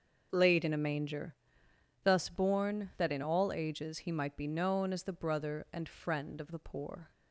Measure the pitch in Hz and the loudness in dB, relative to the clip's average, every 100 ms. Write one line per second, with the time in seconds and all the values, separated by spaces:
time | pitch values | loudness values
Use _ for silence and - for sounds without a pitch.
0 | _ _ _ 185 180 170 160 151 151 147 | _ _ _ 6 6 6 4 0 0 0
1 | 147 147 165 - _ _ _ _ _ _ | -2 -4 -8 -14 _ _ _ _ _ _
2 | 196 185 - - 190 196 202 208 196 - | 4 4 2 0 2 2 0 -4 -8 -2
3 | 165 143 151 175 196 160 156 147 160 160 | 0 0 0 2 2 0 -2 -4 -8 -6
4 | - 160 143 - 147 160 185 190 190 185 | -4 -2 -4 -4 -4 0 0 0 0 -4
5 | - 175 165 156 151 151 - 170 160 - | -6 -4 -2 -2 -2 -6 -8 -8 -8 -8
6 | - 151 156 151 147 160 - 147 143 - | -2 -2 -4 -10 -10 -10 -8 -8 -8 -10
7 | 165 _ _ | -14 _ _